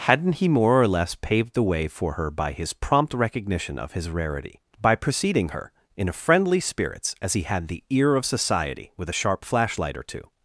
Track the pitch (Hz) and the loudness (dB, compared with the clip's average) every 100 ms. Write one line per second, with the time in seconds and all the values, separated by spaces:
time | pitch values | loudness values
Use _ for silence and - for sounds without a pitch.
0 | - 135 180 160 185 139 110 131 113 90 | 4 4 4 2 2 4 6 6 4 2
1 | 87 - - 110 117 - 104 82 78 - | 0 -4 0 0 2 0 0 0 -2 -4
2 | 85 71 78 76 73 69 82 - - 143 | -4 -2 -4 -2 -6 -4 -8 -6 2 2
3 | 151 123 117 123 101 90 - 69 65 95 | 2 0 -2 -2 -2 -2 -2 -8 -6 -6
4 | 82 82 78 71 - - _ _ 113 113 | -4 -4 -4 -6 -10 -18 _ _ 2 2
5 | - - 196 160 85 - - _ _ - | 0 -2 0 0 0 -6 -12 _ _ -4
6 | 92 - - 175 190 180 - - 80 - | -4 -2 4 4 4 0 -2 -4 -4 -4
7 | - - 95 104 82 92 82 87 _ 131 | -8 -6 -2 -2 0 -4 -4 -8 _ 2
8 | 143 135 127 123 - 92 73 64 - - | 4 2 0 -2 0 0 0 -6 -14 -10
9 | 85 - 107 95 - 120 113 - 76 67 | -6 -2 0 -2 0 0 0 -2 -4 -4
10 | - - - _ | -10 -12 -14 _